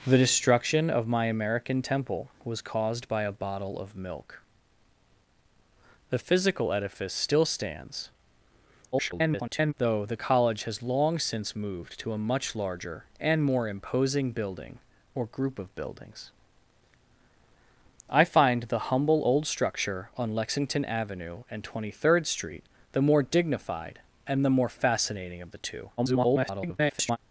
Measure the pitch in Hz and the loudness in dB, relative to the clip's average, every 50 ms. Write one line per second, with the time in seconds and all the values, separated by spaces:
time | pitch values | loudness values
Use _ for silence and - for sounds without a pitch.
0 | - 131 131 127 131 123 - - - 127 120 120 - - 156 156 160 165 - 120 | 6 6 8 8 8 6 4 2 6 6 4 4 4 2 2 2 2 2 0 0
1 | 113 113 120 117 113 113 110 110 107 107 113 120 - - 131 131 123 - 135 139 | 0 0 0 0 2 0 0 0 0 0 -2 -2 -2 -2 -2 -2 0 0 -2 -2
2 | 131 - 101 82 - - _ _ - 120 113 110 - - - 110 110 110 117 120 | -2 -2 -6 -6 -6 -10 _ _ -8 -8 -8 -8 -8 -4 -2 -2 -2 0 -2 -4
3 | 120 _ 110 107 107 101 101 - 101 98 98 98 98 95 90 - 95 98 104 95 | -6 _ -4 -2 -2 -4 -4 -6 -6 -6 -6 -6 -6 -6 -6 -8 -10 -10 -10 -10
4 | 92 90 82 71 - - - - _ _ _ _ _ _ _ _ _ _ _ _ | -8 -8 -8 -10 -12 -16 -20 -20 _ _ _ _ _ _ _ _ _ _ _ _
5 | _ _ _ _ _ _ _ _ _ _ _ _ _ _ _ _ _ - - _ | _ _ _ _ _ _ _ _ _ _ _ _ _ _ _ _ _ -20 -20 _
6 | _ _ - 123 - - 180 185 185 196 180 - 120 - 98 101 101 98 - - | _ _ -4 -4 0 2 0 2 2 0 0 0 -2 0 0 -2 -2 -4 -6 -8
7 | 98 92 - - - - 143 151 160 - - - - 92 76 80 65 58 - - | -8 -6 -4 -6 -2 2 2 2 2 2 -2 -4 -6 -6 -8 -10 -12 -12 -12 -12
8 | - - _ _ _ _ _ _ _ _ _ _ _ _ _ _ - _ - 135 | -12 -14 _ _ _ _ _ _ _ _ _ _ _ _ _ _ -10 _ -2 -2
9 | - - - 85 160 160 151 98 120 120 - - 156 151 147 - 127 117 110 104 | -2 -2 -2 0 0 0 2 -2 -2 -4 -2 0 0 0 0 2 2 2 2 0
10 | 101 101 117 - - - 131 123 120 117 110 104 - 117 107 - 117 120 127 135 | 0 -4 -6 -6 0 2 4 6 6 4 2 0 -6 -6 -6 -6 -4 -2 0 2
11 | 147 156 170 160 - - - 110 104 - - 107 104 101 95 85 85 - - - | 2 2 0 -2 -4 -4 -4 -4 -6 -6 -6 -6 -6 -4 -6 -6 -8 -12 -14 -8
12 | - 120 110 107 107 110 127 139 - - - 110 101 95 90 90 - 87 78 - | -6 -6 -4 -2 -2 0 -2 -2 -2 -4 -4 -4 -4 -4 -4 -6 -8 -10 -10 -10
13 | - _ _ - - 151 160 160 147 139 131 127 117 107 101 101 - - - 127 | -14 _ _ -4 0 0 2 4 4 2 2 2 0 -2 -4 -8 -6 -2 0 2
14 | 135 135 135 143 135 127 113 117 107 98 92 - 60 - - - _ _ _ _ | 2 2 2 0 -2 -2 -2 -2 -4 -4 -6 -8 -12 -14 -16 -18 _ _ _ _
15 | _ _ _ 127 120 110 - - 135 135 131 - 92 95 _ - 73 65 - - | _ _ _ -6 -6 -6 -4 -4 -4 -4 -4 -6 -12 -10 _ -8 -8 -8 -10 -12
16 | - - 110 - - - _ _ _ _ _ _ _ _ _ _ _ _ _ _ | -18 -18 -18 -18 -20 -20 _ _ _ _ _ _ _ _ _ _ _ _ _ _
17 | _ _ _ _ _ _ _ _ _ _ _ _ _ _ _ _ _ - _ _ | _ _ _ _ _ _ _ _ _ _ _ _ _ _ _ _ _ -20 _ _
18 | - - - 143 175 - - 165 143 127 123 120 113 113 120 110 - - 131 131 | -12 2 4 4 4 6 6 6 6 6 4 2 0 -2 -4 -4 0 0 2 2
19 | 147 151 156 156 - 117 131 147 151 - - - - 98 - - - 101 98 92 | 4 4 4 4 4 4 2 2 2 -2 -2 -2 -2 -2 -2 -4 -4 -4 -4 -6
20 | 107 - _ - 120 110 110 110 110 - - 143 143 131 - 147 143 - 113 113 | -8 -10 _ -4 -4 -2 -2 -2 -2 -2 -2 -4 -4 -2 -2 -4 -2 -2 -4 -4
21 | 113 101 98 90 85 85 87 104 123 _ 110 107 104 - - 113 110 107 - - | -4 -4 -6 -8 -8 -10 -10 -12 -12 _ -10 -10 -10 -8 -8 -6 -6 -6 -8 0
22 | - 151 170 175 156 - - - - 80 90 - _ _ _ _ - _ - 139 | 4 4 4 4 2 -2 -6 -6 -6 -10 -10 -12 _ _ _ _ -20 _ 0 2
23 | 139 147 147 147 131 - - 170 170 160 135 107 - - 87 82 82 - - - | 4 6 6 4 4 4 2 2 2 2 -2 -4 -4 -6 -6 -6 -8 -12 -14 -18
24 | _ _ _ _ _ - 139 139 139 135 131 131 123 110 - - - 127 117 107 | _ _ _ _ _ -2 0 2 4 4 4 4 2 0 0 0 2 2 2 2
25 | - - 107 98 92 90 90 87 87 85 - 82 - - - - - 98 _ - | 0 -4 -4 -6 -6 -8 -10 -12 -12 -14 -14 -12 -12 -10 -10 -10 -12 -10 _ -2
26 | 123 127 127 127 120 120 135 135 127 - 98 98 95 87 95 - 151 147 - - | 0 2 2 4 4 4 4 4 2 -2 -4 -6 -6 -6 -2 0 0 0 0 -2
27 | - - 117 - _ _ | -2 -2 -2 -4 _ _